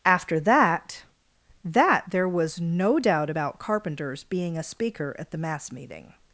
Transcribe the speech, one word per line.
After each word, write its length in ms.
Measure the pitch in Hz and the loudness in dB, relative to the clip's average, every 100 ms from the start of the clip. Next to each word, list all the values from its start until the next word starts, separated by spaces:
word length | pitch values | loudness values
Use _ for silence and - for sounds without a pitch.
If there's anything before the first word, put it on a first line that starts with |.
After 340 | 185 180 - 160 | 4 2 2 0
that 640 | 156 277 202 165 - - - _ _ _ _ _ | 4 6 6 2 -6 -18 -20 _ _ _ _ _
that 420 | 175 220 349 240 - | 0 2 4 2 0
there 200 | 180 185 | -2 0
was 320 | 175 160 - | 0 -2 -2
no 400 | 170 170 196 302 | -2 0 2 4
doubt 320 | 233 160 151 | 4 2 0
about 300 | 156 143 - | -2 -4 -6
Carpenter's 680 | - 214 190 147 143 139 | -4 -2 -2 -6 -8 -10
being 320 | - 185 175 165 | -6 -4 -4 -6
a 60 | |
speaker 520 | 160 - 226 - 143 - | -8 -6 -6 -4 -8 -8
at 140 | - | -10
the 60 | 160 | -6
mass 340 | 160 151 - | -6 -6 -8
meeting! 440 | 127 139 78 - _ _ | -14 -14 -16 -18 _ _